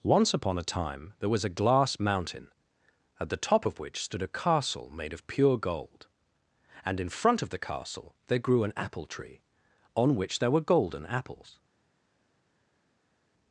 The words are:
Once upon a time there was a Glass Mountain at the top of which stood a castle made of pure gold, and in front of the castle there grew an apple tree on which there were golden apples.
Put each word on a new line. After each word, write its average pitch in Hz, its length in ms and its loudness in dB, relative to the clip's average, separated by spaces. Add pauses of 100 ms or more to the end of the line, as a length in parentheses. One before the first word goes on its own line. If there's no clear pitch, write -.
Once 185 300 4
upon 95 240 0
a 87 60 -4
time 78 560 -6
there 101 100 -2
was 110 160 0
a 90 100 -4
Glass 127 440 2
Mountain 92 480 -2 (720)
at 82 100 -4
the 95 80 -2
top - 300 2
of - 100 -4
which - 240 -10
stood 95 220 -6
a 92 40 -6
castle 135 640 -2
made 78 240 -8
of - 140 -14
pure 135 320 4
gold, - 480 -6 (760)
and 95 160 -2
in 90 80 -4
front 226 360 2
of 92 80 -8
the - 80 -8
castle - 560 -10 (100)
there 127 140 0
grew 123 240 4
an 104 140 -2
apple 92 280 -8
tree - 360 -14 (540)
on 127 200 6
which 92 240 -2
there 123 120 2
were 160 100 4
golden 90 440 2
apples. - 540 -8 (1900)